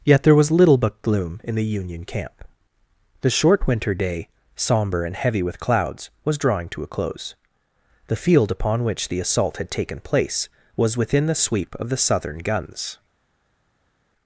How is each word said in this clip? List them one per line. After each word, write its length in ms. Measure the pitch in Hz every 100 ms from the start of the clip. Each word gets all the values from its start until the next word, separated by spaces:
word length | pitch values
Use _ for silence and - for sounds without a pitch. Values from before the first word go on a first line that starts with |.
Yet 200 | - 139
there 120 | 156
was 160 | 151 147
little 260 | 165 180 131
but 240 | 113 -
gloom 380 | 113 104 85 90
in 120 | -
the 100 | 110
Union 400 | 110 104 90 85
camp. 380 | 85 107 80 _ - _ _ _ _ _ _ _
The 80 | 131
short 380 | - 156 196 -
winter 260 | 113 -
day, 360 | 92 95 85 - _ _
somber 500 | - - 113 101 87
and 100 | 85
heavy 280 | 87 127 107
with 160 | 90 -
clouds, 500 | - 113 78 - - _
was 140 | - 147
drawing 300 | 135 95 82
to 140 | -
a 40 | 78
close. 480 | - 82 - - - _ _ _ _ _ _ _
The 80 |
field 360 | 113 170 160 104
upon 320 | - 113 113
which 260 | 117 92 -
the 100 | 90
assault 380 | 90 - 95 -
had 120 | 87
taken 300 | - 95 69
place 500 | - 139 73 - - _ _ -
was 220 | 113 120
within 280 | 113 143 151
the 100 | 156
sweep 400 | - 107 - -
of 140 | 117
the 80 | 131
Southern 400 | - 95 78 78
guns. 600 | 90 104 69 - - - _ _ _ _ _ _ _ _ _ _ _ _